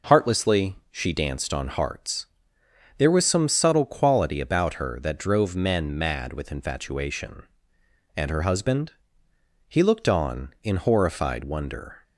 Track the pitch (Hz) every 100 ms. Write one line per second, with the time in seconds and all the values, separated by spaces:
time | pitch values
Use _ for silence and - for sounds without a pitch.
0 | - 151 123 110 - 104 95 95 _ -
1 | 95 80 73 65 - 73 67 - 76 -
2 | - - - _ _ _ _ _ _ -
3 | 147 180 - 170 151 - 170 160 143 -
4 | 143 127 76 73 67 90 87 - 67 60
5 | 78 78 95 104 101 90 95 90 76 73
6 | 80 71 64 69 69 71 76 67 - 67
7 | 71 - - - - _ _ _ _ _
8 | _ - 73 78 92 92 131 135 156 _
9 | _ _ _ _ _ _ _ 151 190 220
10 | - 92 71 62 69 _ 110 95 - 113
11 | 87 - 73 60 69 76 71 - - -
12 | _